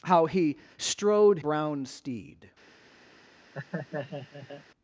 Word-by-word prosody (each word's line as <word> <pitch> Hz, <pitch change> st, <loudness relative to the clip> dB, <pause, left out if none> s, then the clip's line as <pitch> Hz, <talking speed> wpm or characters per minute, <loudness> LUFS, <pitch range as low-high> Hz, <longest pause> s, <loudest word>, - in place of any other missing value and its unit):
How 170 Hz, -2 st, +6 dB
he 160 Hz, -4 st, 0 dB, 0.2 s
strode 205 Hz, -2 st, +4 dB
brown 150 Hz, -2 st, -3 dB
steed! 125 Hz, -5 st, -13 dB
155 Hz, 60 wpm, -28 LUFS, 145-190 Hz, 0.2 s, How